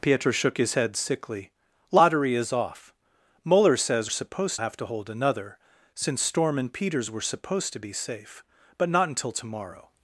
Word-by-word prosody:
Pietro 135 Hz, -2 st, +3 dB
shook -, -, +1 dB
his -, -, +2 dB
head -, -, 0 dB
sickly. 100 Hz, -4 st, -4 dB, 0.4 s
"Lottery 155 Hz, -7 st, +6 dB
is 120 Hz, -1 st, -2 dB
off. 120 Hz, -7 st, -4 dB, 0.5 s
Muller 185 Hz, -4 st, +6 dB
says 115 Hz, -1 st, 0 dB
supposed 190 Hz, -, -3 dB
have 110 Hz, 0 st, -5 dB
to -, -, -7 dB
hold 110 Hz, -2 st, -8 dB
another, 135 Hz, +5 st, -2 dB, 0.4 s
since -, -, -2 dB
Storm 155 Hz, -4 st, +1 dB
and 125 Hz, -2 st, -4 dB
Peters 150 Hz, -, -2 dB
were 110 Hz, 0 st, -9 dB
supposed 190 Hz, -, -3 dB
to -, -, -9 dB
be 105 Hz, -2 st, -12 dB
safe. -, -, -8 dB, 0.3 s
But 180 Hz, -, +1 dB
not 175 Hz, +1 st, +3 dB
until 130 Hz, -3 st, -3 dB
tomorrow." 110 Hz, -6 st, -9 dB
125 Hz, 165 wpm, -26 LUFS, 110-165 Hz, 0.5 s, Lottery